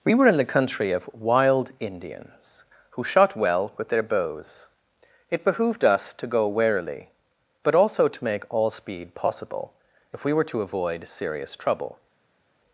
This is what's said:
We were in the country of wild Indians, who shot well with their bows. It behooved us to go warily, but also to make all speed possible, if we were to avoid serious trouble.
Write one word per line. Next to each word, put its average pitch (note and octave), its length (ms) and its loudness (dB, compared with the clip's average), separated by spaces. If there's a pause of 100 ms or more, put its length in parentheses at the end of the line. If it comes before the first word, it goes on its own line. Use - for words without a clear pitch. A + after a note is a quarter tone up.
We G#3 120 4
were C4 100 6
in G3 120 6
the B2+ 140 0
country B2 400 0
of F2+ 220 -2
wild B2 680 2
Indians, F2+ 840 -14 (260)
who B2 120 -8
shot F#3+ 320 4
well F#2+ 420 2
with A2 120 -6
their A2+ 120 0
bows. F2 680 -4 (640)
It E3+ 160 -4
behooved A3 400 0
us G2+ 300 2
to - 100 -8
go A#2 220 0
warily, G2+ 640 -2 (520)
but D3+ 140 0
also F#3 320 4
to - 160 -6
make G#2 240 -2
all A2 220 0
speed F2 440 -12
possible, - 600 -6 (400)
if - 100 -16
we C#3+ 80 0
were D#3 140 0
to A#2 160 -4
avoid F2 440 -4
serious D2+ 480 -8
trouble. D#2 460 -6 (720)